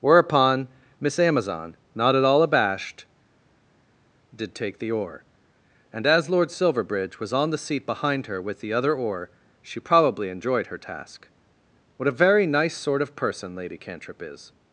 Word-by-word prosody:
Whereupon 135 -6 +5 0.3
Miss 145 +2 -2
Amazon, 95 - 0 0.2
not 125 +4 +3
at 135 - +4
all 135 +3 +5
abashed, 95 -11 0 1.3
did - - -9
take - - -7
the 115 - -6
oar; 110 -3 -6 0.7
and 115 +4 -6
as 160 +2 +4
Lord 175 -2 +2
Silverbridge 145 - -2
was 110 - -7
on 140 +5 0
the 155 - -3
seat 150 -2 -5
behind 140 -3 -2
her 95 - -7
with 100 +1 -9
the 110 -1 -7
other 130 +6 +1
oar 105 -10 -6 0.3
she - - -12
probably 160 - +3
enjoyed 90 -1 -3
her - - -10
task. - - -14 0.7
"What 130 - -1
a 140 +4 0
very 200 +2 +6
nice 155 +2 +1
sort 145 -1 -1
of 145 0 -7
person 90 -3 -5
Lady 90 -1 -10
Cantrip - - -15
is." - - -15
135 Hz, 165 wpm, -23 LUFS, 105-155 Hz, 1.3 s, very